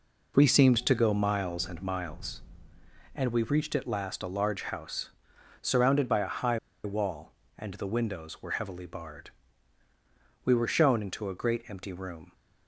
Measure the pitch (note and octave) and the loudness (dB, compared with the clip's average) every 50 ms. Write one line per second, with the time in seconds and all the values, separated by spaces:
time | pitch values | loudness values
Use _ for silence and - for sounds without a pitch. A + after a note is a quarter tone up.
0 | _ _ _ _ _ _ _ C#3 D3 C3+ - - C3+ C3 B2 A2 - - B2+ A2+ | _ _ _ _ _ _ _ 6 6 8 8 8 8 8 6 4 2 0 2 4
1 | A#2 G#2+ G2+ G2+ G2+ G2+ G#2 G2+ G2 F2+ F2 F2 - - F2+ F2 F#2 F#2+ F#2 F#2 | 4 2 4 2 2 2 0 0 -2 -4 -4 -6 -6 -6 -8 -6 -4 -4 -4 -4
2 | F2+ D#2+ D2+ - - - - - - - - - - - - - - - - - | -4 -6 -8 -10 -10 -12 -12 -12 -16 -18 -18 -20 -20 -20 -20 -20 -20 -20 -20 -20
3 | - - - - C3+ B2 A#2 A#2+ A2+ - C#3+ D#3 D3 - - C3+ - B2+ A2 G2+ | -20 -14 -4 -2 -2 0 2 0 0 2 0 0 0 0 -2 -2 -2 -2 -4 -2
4 | G2 F#2+ - - - F2+ F#2+ G2+ G2+ G#2+ G#2 F#2+ - - - E2 D#2 - - - | -4 -6 -6 -6 -6 -4 0 0 0 0 0 -2 -4 -6 -6 -8 -8 -8 -10 -10
5 | - - _ _ _ _ _ - - - - - - - - B2 B2 C3 C#3 C#3 | -10 -10 _ _ _ _ _ -20 -20 -20 -20 -8 -4 0 4 4 6 6 4 2
6 | C3+ A#2+ A#2+ G#2 G2 F#2 - - - B2 A#2+ A2+ _ _ _ _ - G#2 G2 G#2+ | 2 2 0 0 0 -2 -4 -2 0 0 0 0 _ _ _ _ -8 -4 -2 -2
7 | G#2 F#2+ E2 D2+ D#2+ - _ _ _ _ _ - G#2+ G#2 F#2+ G2 G#2+ G2 G#2 A#2+ | -2 -2 -4 -8 -14 -20 _ _ _ _ _ -10 -8 -8 -6 -4 -4 -2 0 0
8 | A#2 G#2+ G2 E2 D#2+ D#2+ - - - F2 - - A2 G2 F2+ F2 F2+ E2+ - F2 | -2 -2 -4 -6 -10 -12 -14 -12 -8 -8 -6 -6 -6 -6 -8 -10 -12 -10 -10 -10
9 | E2 D#2+ D2+ - - - _ _ _ _ _ _ _ _ _ _ _ _ _ _ | -10 -10 -12 -14 -18 -20 _ _ _ _ _ _ _ _ _ _ _ _ _ _
10 | _ _ _ _ _ _ _ _ _ B2+ B2+ A#2 A#2+ A2 - - D#3+ C#3 B2 A2 | _ _ _ _ _ _ _ _ _ 2 2 4 2 0 4 4 4 4 4 2
11 | G#2 G2 - - G#2+ F#2+ F#2 - - A#2+ A#2 A#2 - - G#2 F#2 - G2+ F2+ F2 | -2 -6 -6 -6 -6 -6 -6 -2 -2 -2 -2 -2 -6 -10 -12 -10 -8 -10 -8 -8
12 | F#2+ F#2 E2+ D#2+ D#2+ E2+ _ _ _ _ _ _ _ | -8 -8 -10 -12 -14 -18 _ _ _ _ _ _ _